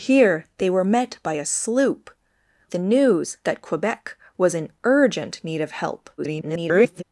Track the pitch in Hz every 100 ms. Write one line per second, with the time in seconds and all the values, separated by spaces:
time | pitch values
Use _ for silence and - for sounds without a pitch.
0 | - 269 214 160 - - 190 185 190 240
1 | 240 - 170 151 147 - - 247 269 -
2 | - _ _ _ _ _ _ 175 185 254
3 | 269 175 143 - - - - 160 196 -
4 | - - - - 180 160 151 _ 233 277
5 | 262 175 131 - 165 160 156 - 165 -
6 | - - 147 156 151 165 165 175 240 -
7 | -